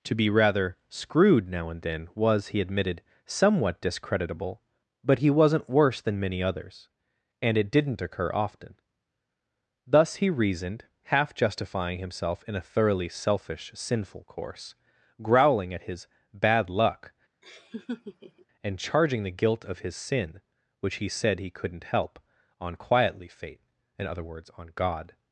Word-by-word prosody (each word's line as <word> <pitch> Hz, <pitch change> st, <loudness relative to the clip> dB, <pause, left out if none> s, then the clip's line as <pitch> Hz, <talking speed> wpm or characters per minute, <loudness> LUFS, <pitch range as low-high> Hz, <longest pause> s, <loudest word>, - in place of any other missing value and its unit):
To 125 Hz, -, -3 dB
be 110 Hz, -1 st, +3 dB
rather 100 Hz, -3 st, +3 dB
"screwed" 170 Hz, -, +5 dB
now 85 Hz, -2 st, -6 dB
and 85 Hz, 0 st, -11 dB
then 80 Hz, 0 st, -6 dB
was, 110 Hz, -2 st, +2 dB
he 105 Hz, -, -1 dB
admitted, 95 Hz, -2 st, -2 dB, 0.2 s
somewhat 200 Hz, -3 st, +2 dB
discreditable; -, -, -4 dB, 0.4 s
but 135 Hz, +2 st, +4 dB
he 150 Hz, -, +5 dB
wasn't 155 Hz, 0 st, +5 dB
worse 135 Hz, -2 st, +4 dB
than 105 Hz, -3 st, -3 dB
many 95 Hz, -2 st, -3 dB
others, 95 Hz, 0 st, -5 dB, 0.5 s
and 115 Hz, -3 st, +2 dB
it 105 Hz, -2 st, +1 dB
didn't 145 Hz, -6 st, +2 dB
occur -, -, -4 dB
often. -, -, -4 dB, 1.1 s
Thus 155 Hz, +5 st, +5 dB
he 200 Hz, -1 st, +1 dB
reasoned, 100 Hz, -, -2 dB, 0.2 s
half 145 Hz, +1 st, +2 dB
justifying 90 Hz, -3 st, -2 dB
himself 90 Hz, -2 st, -6 dB
in 110 Hz, -, -7 dB
a 95 Hz, -, -3 dB
thoroughly 100 Hz, -4 st, +1 dB
selfish, 105 Hz, +4 st, -3 dB
sinful 110 Hz, -6 st, -5 dB
course; -, -, -12 dB, 0.5 s
growling 110 Hz, -5 st, +5 dB
at 85 Hz, -, -9 dB
his 90 Hz, -2 st, -10 dB, 0.3 s
"bad 110 Hz, 0 st, +3 dB
luck," 110 Hz, +5 st, 0 dB, 1.5 s
and 100 Hz, -3 st, -6 dB
charging 145 Hz, -, +1 dB
the 95 Hz, -, -5 dB
guilt 110 Hz, +5 st, 0 dB
of 95 Hz, -, -9 dB
his 90 Hz, -2 st, -8 dB
sin, 100 Hz, -, -4 dB, 0.4 s
which -, -, -3 dB
he -, -, -5 dB
said -, -, 0 dB
he 95 Hz, -2 st, -9 dB
couldn't 85 Hz, -1 st, -9 dB
help, -, -, -2 dB, 0.4 s
on 90 Hz, -1 st, -8 dB
quietly 100 Hz, -5 st, +1 dB
Fate 85 Hz, -, -15 dB, 0.4 s
in -, -, -4 dB
other 85 Hz, 0 st, -8 dB
words, 80 Hz, 0 st, -15 dB
on 85 Hz, -1 st, -17 dB
God. 85 Hz, -4 st, -4 dB
100 Hz, 145 wpm, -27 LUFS, 90-125 Hz, 1.5 s, screwed